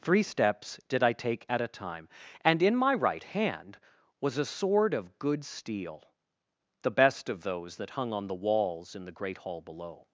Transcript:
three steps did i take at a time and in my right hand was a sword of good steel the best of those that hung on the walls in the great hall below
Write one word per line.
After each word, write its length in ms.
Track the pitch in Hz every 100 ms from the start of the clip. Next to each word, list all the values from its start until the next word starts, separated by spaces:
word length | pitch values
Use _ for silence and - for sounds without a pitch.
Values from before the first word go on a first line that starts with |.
three 220 | - 196
steps 560 | 196 - 107 104 - - _
did 160 | 131
i 100 | 123
take 320 | 117 123 117 -
at 100 | 120
a 80 | 120
time 400 | - 92 82 80 - - -
and 220 | 160 160
in 120 | 185
my 200 | 247 262
right 300 | 254 113 82
hand 560 | - 196 208 82 87 101 _ _ _ _
was 160 | 139 127
a 80 | 139
sword 480 | - 190 202 214
of 240 | 135 90 _
good 240 | 143 147
steel 720 | 143 - - 104 85 76 _ _ _ _ _ _ _ _
the 80 | 131
best 360 | 110 135 - -
of 140 | 95
those 340 | 95 90 87 -
that 160 | 101
hung 220 | - 123
on 140 | 104 101
the 60 |
walls 640 | 92 104 107 98 85 87 98
in 80 |
the 80 | 90
great 260 | 82 98 92
hall 220 | 95 85
below 460 | 80 80 87 80 _